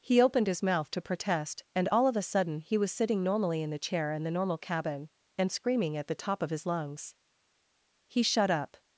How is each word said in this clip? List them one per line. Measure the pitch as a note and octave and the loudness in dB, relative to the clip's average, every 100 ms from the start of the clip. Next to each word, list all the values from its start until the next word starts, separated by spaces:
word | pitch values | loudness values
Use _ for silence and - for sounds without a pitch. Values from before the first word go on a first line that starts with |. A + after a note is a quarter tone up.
He | - A#3+ | 4 6
opened | B3+ B3+ G3+ | 6 4 0
his | F3+ | 0
mouth | F#3+ F3 D3+ | 0 0 -2
to | G#3+ | -8
protest, | - F3+ G#3 E3 D3+ - _ | -6 -4 0 -2 -2 -12 _
and | F#3 F3+ | -2 2
all | A3 C4+ | 4 4
of | |
a | A3+ | 2
sudden | - G3 E3+ D#3 | 0 0 0 -4
he | - G#3+ | -2 0
was | G3+ | 0
sitting | - A3+ G3+ | 0 0 2
normally | F#3 G#3+ F#3 E3 | 2 2 0 0
in | D#3 | -2
the | D3 | -4
chair | - F3 D3+ | -2 -2 0
in | D#3 | -2
the | D#3+ | -2
normal | F3 F#3+ E3 | -2 -2 -4
cabin | - E3 D#3+ C#3+ D3+ _ _ - | -4 -4 -4 -6 -10 _ _ -2
and | F#3 | -2
screaming | - A#3+ B3+ E3 D3+ | 0 -2 0 0 -2
at | D3 | -4
the | |
top | D#3+ - G3 | -6 -4 -2
of | D#3 | -2
his | D#3 | -2
lungs. | F3+ E3+ D3 D3 - _ _ _ _ _ _ _ _ _ _ | -2 -4 -4 -8 -14 _ _ _ _ _ _ _ _ _ _
He | B3 | -2
shut | A3+ A#3 G3 | 0 2 2
up. | D#3+ C#3+ - _ | 2 -2 -12 _